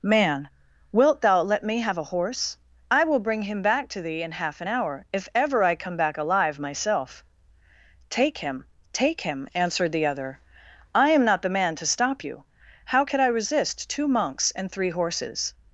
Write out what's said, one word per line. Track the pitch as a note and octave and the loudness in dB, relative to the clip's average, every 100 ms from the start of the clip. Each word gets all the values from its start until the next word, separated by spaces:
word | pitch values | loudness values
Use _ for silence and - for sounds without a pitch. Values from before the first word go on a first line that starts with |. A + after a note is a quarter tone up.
"Man, | G3 A3 F#3 C#3+ C#3+ _ _ _ _ | 4 4 4 0 -6 _ _ _ _
wilt | G#3+ C#4+ C#4+ | 4 4 4
thou | A3 F#3 | 4 4
let | F3+ G#3 | 2 -2
me | G#3+ A#3 | -2 -4
have | A3+ F3 | -2 -4
a | D3+ | -4
horse? | F3+ F3+ C4 - - _ _ _ | -4 -4 -4 -8 -8 _ _ _
I | C4+ | 2
will | D#4+ C#4 | 4 2
bring | G#3 A3 | 0 -4
him | G3+ G#3 | -4 -2
back | G3+ B3+ C4+ | 0 0 -2
to | G3+ | -8
thee | E3 D#3+ | -6 -6
in | E3 | -6
half | D#3+ D#3+ D3+ | -6 -6 -6
an | E3+ | -4
hour, | B3 F3+ C#3 - | -2 -4 -6 -6
if | G3 - | -8 -2
ever | A#3+ C#4+ B3+ | 0 2 2
I | F3+ | 2
come | E3+ F#3 F3 | 2 -6 -2
back | D#3 D3+ | -2 -2
alive | D3+ F#3+ D#3+ D3 | 0 2 0 -2
myself." | C#3+ C#3+ G#3 G3 C3 - _ _ _ _ _ _ _ _ _ | -8 -4 -2 -2 -4 -14 _ _ _ _ _ _ _ _ _
"Take | - D4 - | 0 0 0
him, | D3 C3 - _ _ | -6 -6 -12 _ _
take | - C#4 E4 | 0 0 0
him," | F3 C3+ C3+ | -6 -6 -6
answered | F3+ F3+ - E3+ | -2 0 0 0
the | D#3 | 2
other. | D3+ C#3 C3+ C3+ _ - - - - | 0 -2 -8 -10 _ -20 -20 -20 -2
"I | G#3+ C#4+ | 2 6
am | D#4 | 6
not | A#3 F#3+ | 4 2
the | F#3+ F#3+ | 2 0
man | F3+ D#3+ | 0 -2
to | D#3 | -4
stop | - B3 C4+ | 0 0 -2
you. | C#3+ B2+ _ _ - - | -8 -12 _ _ -20 -20
How | - B3+ | 0 0
could | C#4 C4+ | 2 2
I | B3+ | 2
resist | A#3 G3+ D4 G3 - - | 2 0 0 0 -6 -8
two | - D4 | -4 0
monks | A#3+ D#3 C3+ - | 0 0 -2 -4
and | - F#3+ | -2 -8
three | - F#3 | -2 -2
horses. | E3+ E3+ - A#2+ - - - _ | 0 -2 -2 -6 -6 -8 -10 _